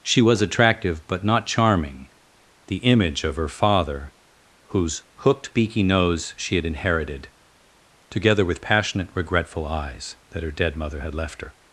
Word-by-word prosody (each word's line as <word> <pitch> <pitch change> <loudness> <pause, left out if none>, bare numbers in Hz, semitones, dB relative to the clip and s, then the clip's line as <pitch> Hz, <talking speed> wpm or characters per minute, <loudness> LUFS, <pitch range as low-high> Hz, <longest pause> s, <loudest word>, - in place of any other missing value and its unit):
She 130 - +4
was 115 -2 +5
attractive 105 -7 +3
but 95 0 -4
not 110 +2 +2
charming, 75 - +1 0.6
the 95 - -4
image 100 - +3
of 80 - -2
her 80 -1 -3
father, 80 -5 0 0.6
whose 85 -5 -2
hooked 135 0 +1
beaky 110 -2 +1
nose 90 -3 +2
she - - -3
had 85 -2 0
inherited, 75 -3 -3 0.8
together 105 -2 +3
with 85 -2 -4
passionate, 100 -3 +1
regretful 85 -3 -2
eyes 75 -4 -7
that 85 - -8
her 80 - -5
dead 80 +1 -2
mother 75 -1 -7
had 80 -2 -9
left 80 0 -7
her. - - -14
85 Hz, 155 wpm, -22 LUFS, 80-105 Hz, 0.8 s, was